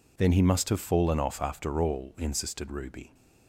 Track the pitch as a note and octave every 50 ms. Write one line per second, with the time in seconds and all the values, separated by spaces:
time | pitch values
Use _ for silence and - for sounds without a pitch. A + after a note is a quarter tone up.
0 | _ _ _ - F#2+ F2+ F2 F#2+ F#2 F#2 F#2 F2+ - - G#2+ F#2 - - F2+ E2+
1 | E2+ E2 D#2+ D2+ C#2 C2+ - - D2 C#2 C#2 - - D#2+ C#2+ D#2 E2+ D#2+ C#2+ C2
2 | C2 C2+ - - E2+ D2+ C#2 - - D2+ - - D2+ C#2 C#2+ C#2+ C2+ B1+ A#1+ B1
3 | - - _ _ _ _ _ _ _